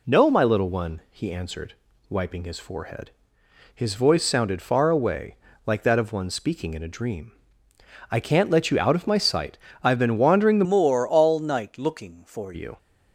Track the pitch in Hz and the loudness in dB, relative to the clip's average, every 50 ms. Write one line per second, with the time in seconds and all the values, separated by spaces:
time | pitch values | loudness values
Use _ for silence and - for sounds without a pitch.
0 | _ 131 127 185 269 320 269 196 135 117 113 98 98 90 92 90 87 82 80 80 | _ 4 4 6 6 6 6 4 4 4 4 2 0 -2 -2 -4 -4 -6 -8 -10
1 | _ _ _ - 113 95 85 90 90 87 - - - - - _ _ _ _ _ | _ _ _ -10 -8 -6 -6 -6 -8 -8 -10 -12 -12 -14 -16 _ _ _ _ _
2 | _ _ 101 95 90 90 - 87 90 95 85 - - - 92 78 78 - - - | _ _ -4 -4 -4 -4 -8 -10 -10 -10 -12 -14 -14 -12 -12 -12 -10 -12 -14 -14
3 | - - _ _ _ _ _ _ _ _ _ _ - - _ - 123 110 101 107 | -16 -18 _ _ _ _ _ _ _ _ _ _ -20 -20 _ -6 -6 -6 -2 2
4 | 123 143 165 165 - - - 127 113 98 95 90 - - 123 131 147 160 165 151 | 4 4 4 4 2 0 0 0 0 0 -4 -6 -2 -2 0 2 2 2 0 0
5 | 120 104 80 - 69 - - _ _ - - _ _ - 107 101 - 120 117 117 | 0 -2 -4 -4 -8 -14 -18 _ _ -20 -20 _ _ -4 -4 0 2 2 2 2
6 | 113 107 - 98 92 90 - - _ 147 165 - - 82 80 78 82 85 87 - | 0 -2 -4 -6 -6 -6 -8 -6 _ -6 -6 -6 -8 -8 -8 -8 -10 -10 -10 -8
7 | 117 123 104 80 92 113 _ _ _ _ _ _ _ _ _ _ _ _ - - | -6 -6 -6 -8 -12 -16 _ _ _ _ _ _ _ _ _ _ _ _ -20 -20
8 | - _ 113 113 - - 147 165 202 - 160 160 165 - 143 - 117 120 151 175 | -12 _ -6 -6 -2 2 2 2 2 4 2 0 2 2 0 0 2 2 0 0
9 | - 220 208 208 - - - 82 76 - - _ - - - - - 123 127 120 | 0 -2 -2 0 0 -2 -2 -2 -6 -8 -12 _ -20 -20 -20 -2 0 0 2 2
10 | 123 117 117 107 127 151 185 208 208 220 214 208 190 180 196 202 170 143 131 123 | 0 0 2 4 4 4 4 4 4 2 2 2 2 2 2 2 4 4 2 2
11 | 123 - 165 160 156 160 160 156 156 151 143 123 107 95 - - 131 147 147 - | 0 2 4 4 4 4 2 0 -2 -2 -4 -4 -4 -6 -12 -6 -6 -6 -6 -6
12 | 110 90 82 85 - _ - 117 101 95 90 82 - - - _ _ _ _ _ | -18 -18 -18 -20 -20 _ -12 -10 -10 -10 -10 -12 -12 -12 -14 _ _ _ _ _
13 | _ _ | _ _